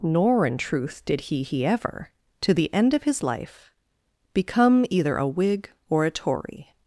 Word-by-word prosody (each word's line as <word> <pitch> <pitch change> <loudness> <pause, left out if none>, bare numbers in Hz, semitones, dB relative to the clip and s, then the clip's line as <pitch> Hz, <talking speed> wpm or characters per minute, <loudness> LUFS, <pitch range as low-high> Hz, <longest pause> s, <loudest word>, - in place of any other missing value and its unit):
Nor 180 +6 +3
in 125 -2 -2
truth 140 +2 -4
did 145 - -1
he 145 -4 -4
he 135 -1 -3
ever, 230 +3 -2 0.3
to 195 - +4
the 165 -3 0
end 230 +8 +4
of 295 - +1
his 290 -1 0
life, - - -6 0.6
become 240 +6 +4
either 175 -6 +1
a 135 - 0
Whig 195 +8 -1 0.2
or 155 0 +2
a 160 - 0
Tory. - - -6
180 Hz, 175 wpm, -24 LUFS, 145-235 Hz, 0.6 s, to